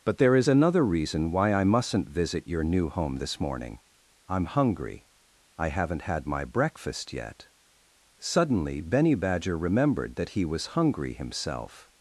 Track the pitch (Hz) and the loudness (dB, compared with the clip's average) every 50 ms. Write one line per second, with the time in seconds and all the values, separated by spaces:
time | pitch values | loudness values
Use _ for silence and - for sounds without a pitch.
0 | _ 110 101 - 139 127 127 131 120 147 135 139 151 175 175 185 147 104 85 82 | _ -2 2 4 6 6 6 6 6 6 6 6 6 6 4 4 2 4 2 2
1 | 78 76 - 80 80 82 85 92 98 107 101 98 95 98 104 123 127 - - 101 | 0 0 0 -2 0 0 2 2 2 4 4 4 4 4 4 4 2 0 -2 -2
2 | 76 71 71 85 85 - - 80 - - 85 82 80 80 90 92 85 76 - 92 | -2 -2 -2 -2 -2 -2 -2 -6 -4 -4 -4 -2 0 0 2 0 0 0 -2 -4
3 | 80 71 67 67 67 - - - 80 71 67 62 60 58 55 - _ _ _ _ | -4 -4 -4 -6 -6 -8 -6 -6 -6 -6 -4 -6 -8 -12 -14 -16 _ _ _ _
4 | _ _ _ _ _ - 95 95 90 82 - 143 139 123 95 - 67 52 50 - | _ _ _ _ _ -4 -2 -2 -2 0 0 0 2 2 0 -2 -6 -10 -10 -14
5 | _ _ _ _ _ _ _ _ _ _ _ - 82 80 71 95 90 80 87 73 | _ _ _ _ _ _ _ _ _ _ _ -4 -4 -2 0 -2 -2 -2 -2 -6
6 | - - 85 78 69 73 71 71 71 64 - 117 139 160 _ - - - - - | -4 -4 -4 -4 -4 -4 -6 -6 -6 -4 -2 -2 -2 -2 _ -8 -10 -10 -8 -8
7 | - - - 64 57 55 - - - _ _ _ _ _ _ _ _ _ _ _ | -12 -10 -10 -10 -10 -12 -16 -18 -20 _ _ _ _ _ _ _ _ _ _ _
8 | _ _ _ _ - - - 175 170 151 123 95 76 71 71 73 73 82 123 135 | _ _ _ _ -10 0 2 2 2 4 2 0 0 -2 -4 -6 -4 0 2 4
9 | 156 165 143 92 92 95 90 87 82 95 87 80 82 85 95 120 143 151 120 71 | 4 4 2 2 2 0 0 0 0 -2 -2 0 0 2 2 4 4 2 2 0
10 | 60 58 60 - 87 - - 104 90 78 80 80 - - - 165 165 151 117 - | -4 -6 -4 -6 -6 -4 -2 -2 -2 0 -2 -4 -6 -4 -2 2 2 2 0 0
11 | 71 64 62 65 69 62 - - - 80 67 60 57 - - - - _ _ _ | -6 -8 -6 -8 -10 -8 -8 -8 -6 -6 -6 -8 -10 -12 -16 -20 -20 _ _ _